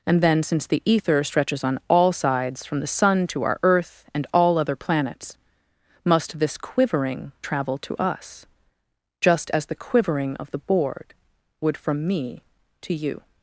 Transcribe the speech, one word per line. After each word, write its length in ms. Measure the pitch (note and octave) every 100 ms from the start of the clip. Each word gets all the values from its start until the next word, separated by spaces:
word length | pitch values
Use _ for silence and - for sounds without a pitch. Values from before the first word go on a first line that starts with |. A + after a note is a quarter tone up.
And 160 | - F3
then, 220 | E3 D#3
since 240 | D#3 D#3+ -
the 140 | D#3
ether 380 | - A3+ - D3
stretches 400 | D3 D#3 C#3+ C#3
on 160 | C3 C3 _
all 240 | F3 F3+
sides 540 | F3+ C#3 C3 B2+ C3
from 140 | - D3
the 80 | D3
sun 400 | - G3+ F#3+ F3+
to 160 | C#3+
our 160 | - -
earth 420 | F#3 F3+ E3+ - _
and 120 | D3 C#3+
all 240 | F3 F3 E3
other 180 | D3
planets, 640 | C#3 - D#3 C3 - - - _ _ _ _ _ _
must 360 | F3 E3 - D#3
this 180 | D3+ -
quivering 720 | - - C4 D3+ C3+ C3 C#3 _
travel 360 | - C#3+ C3+ C3+
to 160 | - -
us, 480 | F#3 - - - - _ _ _ _ _ _ _
just 320 | F3+ E3+ -
as 160 | D#3 -
the 80 |
quivering 600 | - - A#3+ F#3+ D3 C#3
of 160 | C3+ D3+
the 80 | C#3+
board 540 | - F#3+ C#3 - - - _ _ _ _
would 160 | D#3 C#3+
from 300 | - D3 E3
me 360 | F#3+ B2 E3 _ _ _ _
to 120 | -
you? 300 | D#3+ D3 - _ _